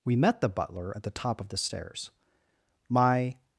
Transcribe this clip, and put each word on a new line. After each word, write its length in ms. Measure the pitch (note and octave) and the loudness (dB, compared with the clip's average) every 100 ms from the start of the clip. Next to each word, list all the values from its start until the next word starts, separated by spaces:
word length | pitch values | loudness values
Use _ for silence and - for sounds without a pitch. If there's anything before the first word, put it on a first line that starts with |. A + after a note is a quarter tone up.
We 120 | B2+ | 2
met 260 | A#2+ F3 A#3+ | 4 4 2
the 80 | A2 | -2
butler 460 | F#2+ - F2+ F2+ G#2+ | -2 -6 -6 -8 -6
at 80 | |
the 60 | G#2 | -8
top 300 | - B2 A2+ | -4 -4 -4
of 100 | G2+ | -6
the 80 | G#2+ | -6
stairs. 520 | - - E2 - - _ _ _ _ _ _ _ _ | -6 -6 -10 -14 -16 _ _ _ _ _ _ _ _
My 520 | B2 B2 B2+ B2+ - _ | 4 6 4 0 -8 _